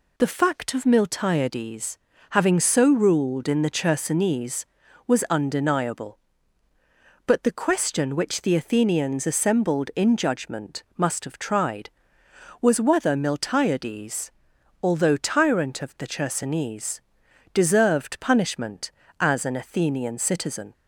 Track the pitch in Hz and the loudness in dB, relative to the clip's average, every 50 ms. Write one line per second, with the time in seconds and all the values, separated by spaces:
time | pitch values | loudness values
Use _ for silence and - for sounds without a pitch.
0 | _ _ _ _ 240 - - - 359 370 311 - - - - 262 - 254 240 233 | _ _ _ _ -2 -2 2 0 0 0 0 -4 -10 -6 -6 0 2 4 4 4
1 | 208 185 - - - 190 175 151 135 127 - 120 113 113 110 110 - - - _ | 4 0 -4 -4 -2 0 0 0 0 -2 -4 -6 -8 -8 -10 -10 -10 -10 -10 _
2 | _ _ _ _ - _ - 208 180 190 180 175 - - - 254 247 285 285 233 | _ _ _ _ -20 _ 0 2 4 4 4 4 4 2 4 4 4 4 4 4
3 | 214 196 170 151 139 131 131 135 127 147 143 151 151 151 - - - 175 156 135 | 4 4 4 4 0 -2 -4 -4 -2 0 0 0 0 0 -2 0 0 0 0 0
4 | - - 156 165 196 196 147 123 120 123 - - - _ _ _ _ _ _ - | -2 -2 0 0 2 0 0 -2 -4 -6 -8 -10 -10 _ _ _ _ _ _ -14
5 | _ - 247 233 - - 170 151 143 139 139 143 139 151 147 135 127 117 113 - | _ 2 2 2 2 0 0 0 0 0 0 0 0 2 2 0 0 -4 -6 -8
6 | 110 104 - _ _ _ _ _ _ _ _ _ _ _ _ _ _ _ _ _ | -12 -14 -14 _ _ _ _ _ _ _ _ _ _ _ _ _ _ _ _ _
7 | _ _ _ _ _ - 240 - - 240 - - - - 359 381 - - - 170 | _ _ _ _ _ 0 0 2 2 -4 -4 -2 -2 -2 -2 0 -2 -4 -2 -2
8 | 143 131 139 151 - - - - - 196 170 156 - - 240 233 240 208 180 160 | -2 -2 -2 -4 -4 -4 -6 -4 0 0 0 0 0 0 2 2 2 4 2 2
9 | 143 135 135 135 - 165 151 - - 208 220 240 220 170 147 139 139 - - - | 0 0 -2 -2 -2 -2 -2 0 2 2 2 2 2 2 0 -2 -2 -4 -2 0
10 | 190 226 240 - - 147 127 - - - 120 110 107 98 - - _ _ _ - | 2 2 2 2 2 -2 -2 -2 -6 -10 -10 -10 -10 -12 -16 -18 _ _ _ -2
11 | 180 170 - - - 139 - - - - 208 202 185 131 110 104 107 - _ _ | -2 -2 -2 -6 -10 -12 -14 -14 -6 -2 0 0 0 -2 -4 -8 -12 -16 _ _
12 | _ _ _ _ _ _ _ - - - - _ - 240 233 - 220 262 330 330 | _ _ _ _ _ _ _ -20 -20 -20 -10 _ 2 2 4 4 2 2 2 4
13 | - 156 143 139 143 147 147 - - - - 277 285 208 139 127 - 117 107 104 | 2 0 0 0 0 -2 -2 -2 -4 -2 0 0 2 2 0 -2 -4 -8 -10 -10
14 | 104 107 - - - - _ _ _ _ _ _ _ _ _ _ - 180 175 156 | -12 -10 -10 -10 -10 -10 _ _ _ _ _ _ _ _ _ _ 0 0 2 2
15 | 175 156 147 139 - - - 285 320 311 247 185 147 135 131 - 147 - _ - | 4 2 2 2 0 0 2 2 2 4 2 0 -2 -4 -6 -10 -12 -12 _ -14
16 | 139 - - - 147 127 - - 139 135 151 165 147 117 110 107 - - - - | -12 -10 -6 -6 -6 -4 -4 -6 -4 -4 -4 -4 -4 -4 -8 -8 -8 -10 -10 -10
17 | _ _ _ _ _ _ _ _ _ _ _ 196 180 160 196 214 226 202 165 143 | _ _ _ _ _ _ _ _ _ _ _ 2 2 4 4 4 4 4 2 0
18 | - - - - - - 262 233 185 - - - 120 110 101 90 - - _ _ | -2 -6 -16 -8 0 2 2 2 2 0 -4 -6 -8 -8 -8 -10 -14 -14 _ _
19 | _ _ _ _ - 156 139 127 - 131 127 127 - - - 190 170 151 139 131 | _ _ _ _ 2 2 2 2 0 -4 -4 -4 -8 -4 -2 0 0 0 0 -2
20 | 123 117 117 117 - - 185 180 - 156 - - 101 101 _ _ _ | -4 -4 -4 -4 -2 -2 -2 -2 -4 -8 -8 -10 -12 -14 _ _ _